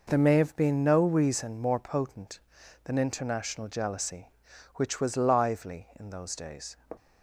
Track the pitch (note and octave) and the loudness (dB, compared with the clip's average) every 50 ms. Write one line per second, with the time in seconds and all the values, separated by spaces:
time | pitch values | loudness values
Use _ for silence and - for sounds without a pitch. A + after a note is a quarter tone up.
0 | _ - D3+ C#3+ C#3+ D3 D3 D3+ D#3+ D3+ - - D#3 D3 C#3+ C#3 C#3 D3 D3+ D#3+ | _ 2 2 4 6 6 6 6 4 2 0 0 0 2 2 2 4 4 6 6
1 | F3 F3 E3 D#3+ D3 C#3 B2+ - - A2+ A2 A2 A#2 B2 B2 A#2+ _ - - C#3+ | 4 4 4 4 2 2 0 -2 -6 -8 -8 -4 -2 -2 -2 -2 _ -4 -4 -4
2 | C3+ A#2+ - G#2+ F#2+ - - - _ _ _ - - - - _ _ - C3 C3+ | -4 -4 -8 -16 -14 -14 -16 -20 _ _ _ -20 -20 -20 -20 _ _ -4 -2 -2
3 | C3 C3+ - - - A#2+ A#2 A2+ - - - - A2 G#2 - A#2 A2 G#2 G2 G2 | -2 -2 -4 -6 -4 -4 -4 -4 -4 -8 -8 -8 -10 -8 -6 -4 -4 -4 -4 -4
4 | - - F2+ F2 F#2 - _ _ _ _ - - - - _ - C3+ - - - | -6 -8 -8 -12 -18 -20 _ _ _ _ -20 -20 -20 -20 _ -4 -2 -2 0 -2
5 | C#3 B2 - C3 B2 B2+ B2+ A#2+ A#2+ A#2 A2+ - - F#2+ F2+ E2+ F#2 - - - | -2 -2 0 2 4 4 4 4 4 2 -2 -4 -8 -12 -12 -12 -14 -18 -20 -16
6 | G#2+ G2+ F#2+ F#2 F2+ F2 - - E2+ D#2 D2+ D2 - - - _ _ _ - - | -14 -12 -12 -12 -10 -10 -10 -10 -12 -14 -14 -14 -16 -16 -18 _ _ _ -20 -20
7 | _ _ _ _ | _ _ _ _